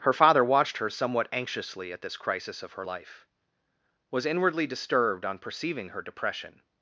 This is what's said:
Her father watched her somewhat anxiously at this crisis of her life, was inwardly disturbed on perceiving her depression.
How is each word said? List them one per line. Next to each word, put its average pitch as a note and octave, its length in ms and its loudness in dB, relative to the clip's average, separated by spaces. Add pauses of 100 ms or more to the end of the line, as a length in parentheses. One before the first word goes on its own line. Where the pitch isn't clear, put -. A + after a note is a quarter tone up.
Her C3+ 120 4
father D3+ 320 8
watched C#3 340 4
her A2 100 -2
somewhat B2 420 -2
anxiously G#2 600 -6
at F2 80 -10
this - 160 -8
crisis - 460 -6
of F2+ 120 -14
her F#2+ 120 -8
life, F2+ 420 -10 (840)
was B2+ 140 0
inwardly E3 400 2
disturbed A#2+ 600 0
on F#2+ 140 -4
perceiving A#2 500 -8
her F#2 120 -10
depression. - 580 -8 (220)